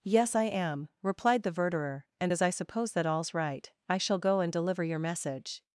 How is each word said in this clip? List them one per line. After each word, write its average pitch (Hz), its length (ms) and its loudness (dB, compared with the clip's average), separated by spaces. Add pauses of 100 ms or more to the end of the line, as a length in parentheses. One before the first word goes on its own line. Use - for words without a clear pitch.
"Yes 226 320 2
I 220 100 4
am," 156 440 -2 (140)
replied 240 400 2
the 190 80 0
verderer, 165 540 -2 (140)
"and 180 140 2
as 175 100 2
I 180 80 4
suppose 226 440 -4
that 165 120 2
all's 160 280 0
right, 156 380 -4 (180)
I 185 80 2
shall 190 200 0
go 190 220 2
and 170 120 2
deliver 175 320 0
your 165 160 0
message." 160 640 -6 (160)